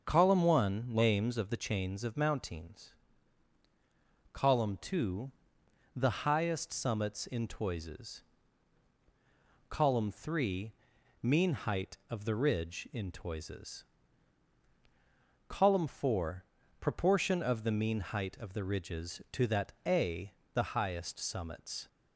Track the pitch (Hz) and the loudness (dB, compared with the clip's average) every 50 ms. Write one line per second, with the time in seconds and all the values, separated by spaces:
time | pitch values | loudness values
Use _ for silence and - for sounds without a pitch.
0 | _ - - 160 185 190 196 185 170 170 165 135 107 98 98 107 120 123 113 110 | _ 4 4 6 6 8 6 6 6 6 6 6 4 4 0 -2 -4 -2 2 4
1 | 117 113 104 101 107 120 117 117 98 107 117 - - - 110 98 92 92 98 101 | 4 6 4 4 2 0 0 -2 -2 -2 -4 -6 -2 -2 -2 -2 0 -2 -4 -4
2 | 117 117 107 147 147 156 151 127 - - 90 78 78 82 98 - - - _ _ | -6 -4 -2 0 0 0 0 -2 -4 -8 -10 -10 -12 -14 -18 -20 -20 -20 _ _
3 | _ _ _ _ _ _ _ _ _ _ _ _ _ _ _ _ _ _ _ _ | _ _ _ _ _ _ _ _ _ _ _ _ _ _ _ _ _ _ _ _
4 | _ _ _ _ _ _ - - - 139 131 120 110 104 101 - - - 190 180 | _ _ _ _ _ _ -6 2 4 4 4 4 4 0 -2 -4 -6 -4 -2 0
5 | 127 95 90 98 127 139 _ _ _ _ _ _ _ _ _ _ _ _ _ 123 | 0 0 -2 -4 -6 -8 _ _ _ _ _ _ _ _ _ _ _ _ _ 0
6 | 120 127 104 - - 147 147 156 170 170 165 151 - - - - - 131 113 107 | 0 0 0 0 0 2 2 2 2 0 -2 -2 -4 -6 -6 -2 0 0 0 2
7 | 107 104 - - - - 131 117 117 110 - - 110 95 87 85 80 82 76 - | 0 -2 -2 -6 -8 -4 -2 -2 -2 -4 -4 -4 -2 -2 -2 -2 -4 -8 -12 -12
8 | 110 - - - _ _ _ _ _ _ _ _ _ _ _ _ _ _ _ _ | -14 -16 -16 -18 _ _ _ _ _ _ _ _ _ _ _ _ _ _ _ _
9 | _ _ _ _ _ _ _ _ _ _ _ _ _ _ - - 151 139 127 120 | _ _ _ _ _ _ _ _ _ _ _ _ _ _ 0 4 4 4 4 4
10 | 107 104 - - - 151 165 160 135 101 92 90 104 110 - _ _ _ _ _ | 2 0 -4 -6 -6 -4 -2 0 0 0 0 -2 -4 -8 -12 _ _ _ _ _
11 | _ _ _ _ - 117 139 165 185 185 147 104 - - 101 95 95 - - _ | _ _ _ _ 0 2 4 4 4 2 0 0 -2 -2 0 -2 -2 -6 -10 _
12 | _ _ 120 104 104 113 107 107 135 147 117 85 85 85 85 - - - - 117 | _ _ -8 -4 -2 -2 -2 2 2 2 2 0 -2 -4 -8 -12 -12 -8 -6 -6
13 | 101 92 - - - 90 80 78 78 - - - - - - - - _ _ _ | -6 -6 -8 -8 -6 -6 -6 -6 -6 -10 -14 -14 -14 -14 -16 -16 -18 _ _ _
14 | _ _ _ _ _ _ _ _ _ _ _ _ _ _ _ _ _ _ _ _ | _ _ _ _ _ _ _ _ _ _ _ _ _ _ _ _ _ _ _ _
15 | _ _ _ _ _ _ _ _ _ _ - - 185 202 196 185 170 143 - - | _ _ _ _ _ _ _ _ _ _ 0 4 6 6 6 4 2 -2 -4 -2
16 | - 135 113 95 85 80 87 95 - _ _ _ _ _ _ _ - 147 - - | 0 2 2 2 0 0 -4 -8 -12 _ _ _ _ _ _ _ -2 -2 -2 2
17 | - 185 196 185 - - 190 135 120 120 123 110 107 113 107 107 110 110 110 110 | 2 4 4 4 2 0 0 0 2 0 0 0 0 0 0 2 0 0 0 -2
18 | 98 - - 104 98 95 - - 117 92 95 107 98 92 101 98 90 - 90 82 | -4 -4 -4 -4 -4 -4 -6 -10 -12 -8 -6 -4 -2 -2 -2 -2 -2 -4 -6 -6
19 | 82 87 - - - _ - - 123 107 107 101 98 - - _ _ 180 185 175 | -6 -8 -10 -12 -14 _ 0 0 0 2 2 0 -2 -4 -10 _ _ 0 2 2
20 | 117 87 85 87 92 104 _ _ _ _ _ 131 101 - - 120 107 95 90 87 | 2 0 -2 -4 -8 -10 _ _ _ _ _ -2 -2 0 -2 -2 -2 0 -2 -4
21 | 85 - - - - - - 98 85 80 - - _ - - - - _ _ _ | -6 -8 -10 -8 -8 -6 -6 -6 -6 -6 -10 -12 _ -10 -10 -10 -10 _ _ _
22 | _ _ _ | _ _ _